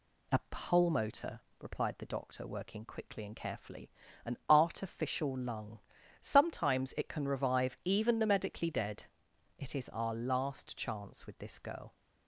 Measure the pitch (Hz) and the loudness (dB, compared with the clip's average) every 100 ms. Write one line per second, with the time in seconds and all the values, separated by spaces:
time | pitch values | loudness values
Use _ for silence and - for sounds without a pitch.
0 | _ _ _ - _ - - 175 175 147 | _ _ _ 0 _ -8 4 6 6 4
1 | 110 - - 113 _ _ 127 - 113 - | 0 -2 -6 -8 _ _ -10 -2 -2 -2
2 | 113 120 - - 110 107 - 107 113 - | -4 -4 -6 -10 -6 -6 -6 -10 -8 -10
3 | - - 104 107 101 101 - - - - | -10 -8 -8 -6 -6 -6 -8 -12 -12 -18
4 | - - - 120 - 151 165 - 185 - | -20 -12 -8 -6 6 6 6 0 -8 -4
5 | 180 - 147 131 123 110 104 110 _ - | -4 0 -2 -2 -4 -4 -8 -14 _ -20
6 | - - - 285 330 - 151 131 131 - | -20 -8 6 6 6 0 2 2 2 -2
7 | - 160 143 135 131 127 131 - 180 196 | -4 -2 -2 2 2 2 0 -2 2 2
8 | 220 226 220 196 190 - 165 131 104 107 | 4 2 4 2 2 -2 -2 0 -2 -4
9 | - _ _ _ _ - 139 139 - 107 | -12 _ _ _ _ -10 -4 -4 -4 -2
10 | 117 113 123 131 139 135 - - - 107 | -2 -2 0 0 0 -6 -10 -6 -6 -6
11 | 101 - - - 110 - 110 110 - _ | -8 -10 -12 -10 -8 -8 -6 -10 -12 _
12 | _ _ | _ _